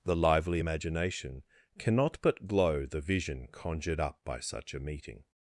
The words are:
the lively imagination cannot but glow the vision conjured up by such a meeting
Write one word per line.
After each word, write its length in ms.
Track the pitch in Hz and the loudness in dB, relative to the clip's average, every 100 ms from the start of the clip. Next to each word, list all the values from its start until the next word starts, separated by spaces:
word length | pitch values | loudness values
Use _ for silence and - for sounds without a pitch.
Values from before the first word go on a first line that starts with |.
the 120 | - | 0
lively 460 | 85 80 80 85 85 | 4 6 6 4 0
imagination 840 | 80 80 82 82 90 - 67 65 - _ _ - | 0 -2 -2 0 -2 -4 -10 -12 -16 _ _ -4
cannot 400 | - 113 147 - | 2 2 2 2
but 260 | 170 - 95 | 0 0 0
glow 380 | 101 87 73 67 | 4 4 2 -2
the 140 | 78 | -4
vision 480 | 76 95 82 65 62 | 0 0 0 -8 -10
conjured 480 | - 87 80 85 80 | -10 -6 -4 -2 -2
up 200 | 73 - | -2 -4
by 160 | - 60 | -10 -8
such 340 | - 55 - | -8 -10 -10
a 60 | 67 | -10
meeting 440 | 71 73 - 52 _ _ | -8 -8 -12 -18 _ _